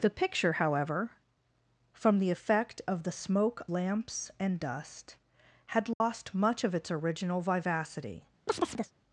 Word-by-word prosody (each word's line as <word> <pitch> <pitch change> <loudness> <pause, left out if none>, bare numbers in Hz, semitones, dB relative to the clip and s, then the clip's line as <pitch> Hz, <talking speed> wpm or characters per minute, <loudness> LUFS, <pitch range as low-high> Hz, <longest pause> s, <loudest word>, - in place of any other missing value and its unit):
The 215 - +6
picture, 285 - +2
however, 155 +7 +1 0.8
from 220 -3 +5
the 190 -2 +3
effect 215 +5 +1
of 185 -3 -1
the 180 - -2
smoke 200 +6 0
lamps 190 +5 -2
and 190 -2 0
dust, - - -8 0.5
had 225 0 +1
lost 230 -2 -1
much 220 +5 +3
of 190 -6 +2
its 170 +2 -3
original 165 +3 -1
vivacity. 175 -3 -2
190 Hz, 125 wpm, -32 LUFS, 175-220 Hz, 0.8 s, The